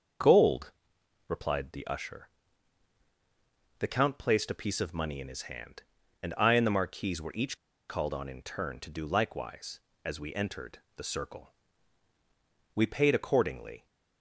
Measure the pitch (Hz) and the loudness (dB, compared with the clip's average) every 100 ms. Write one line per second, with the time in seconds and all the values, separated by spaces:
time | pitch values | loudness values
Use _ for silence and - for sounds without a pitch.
0 | _ _ 139 196 110 64 - _ _ _ | _ _ 8 10 8 4 -6 _ _ _
1 | _ _ _ 82 - 71 69 71 - 69 | _ _ _ -4 -2 -2 -4 -10 -6 -6
2 | - - - _ _ _ _ _ _ _ | -8 -14 -20 _ _ _ _ _ _ _
3 | _ _ _ _ _ _ _ _ 110 127 | _ _ _ _ _ _ _ _ -2 2
4 | 143 135 - 107 - - 101 - 90 85 | 2 2 2 2 2 -6 -4 -2 -4 -2
5 | 78 69 67 65 - 60 58 - _ _ | -4 -6 -10 -10 -10 -12 -12 -18 _ _
6 | _ _ 87 - 110 120 113 101 92 - | _ _ -8 2 4 6 4 2 0 -4
7 | 101 82 78 - 139 - _ _ - - | -4 -4 -6 -4 -6 -6 _ _ -8 -4
8 | 76 69 69 65 - - 78 64 - 78 | -2 -4 -8 -10 -10 -6 -6 -8 -10 -8
9 | 76 95 110 69 58 - - - _ _ | 0 0 0 -6 -10 -12 -16 -16 _ _
10 | 82 80 76 98 101 - 62 - _ - | -8 -8 -6 -4 -4 -4 -14 -16 _ -12
11 | - 73 69 - - _ _ _ _ _ | -8 -6 -6 -12 -16 _ _ _ _ _
12 | _ _ _ _ _ _ _ - 107 - | _ _ _ _ _ _ _ 0 0 4
13 | 143 131 - 135 85 64 55 58 _ _ | 2 2 4 2 2 -4 -12 -14 _ _
14 | _ _ | _ _